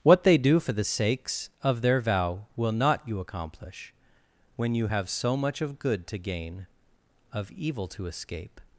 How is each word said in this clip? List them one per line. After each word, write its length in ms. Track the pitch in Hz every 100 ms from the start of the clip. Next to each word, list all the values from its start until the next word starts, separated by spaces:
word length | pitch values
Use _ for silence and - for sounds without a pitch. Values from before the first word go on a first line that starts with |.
What 200 | 143 180
they 140 | 196 160
do 220 | 131 160
for 140 | -
the 100 | 104
sakes 680 | 101 - 107 131 - - - _
of 200 | 139 117
their 200 | 123 127
vow 460 | 113 95 87 90 107
will 160 | - 113
not 360 | 110 139 139 120
you 120 | 104
accomplish, 760 | 90 92 80 - - - - _ _ _ _ _ _
when 180 | - 117
you 140 | 117 110
have 240 | 107 92
so 260 | - 123 135
much 240 | 139 139
of 180 | 151 139
good 300 | 135 101 87
to 100 | 104
gain, 500 | 90 87 82 90 92 _ _ _ _ _ _
of 180 | 107 98
evil 360 | 190 160 131 92
to 180 | - 90
escape?" 540 | - - 82 - - -